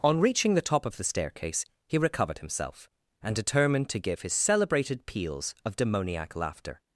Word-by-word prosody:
On 150 +2 +6
reaching 225 -1 +5
the 170 - +5
top 150 -3 +1
of 120 - -6
the - - -8
staircase 80 -1 -1 0.2
he 160 - +1
recovered 160 0 0
himself, - - -6 0.3
and 110 +1 -3
determined 140 +5 +3
to 110 - -2
give 90 - -4
his - - -3
celebrated 145 -11 +3
peals 80 -9 -5
of 110 -3 -5
demoniac 95 -9 -2
laughter. 85 -2 -7
125 Hz, 175 wpm, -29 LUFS, 95-155 Hz, 0.3 s, On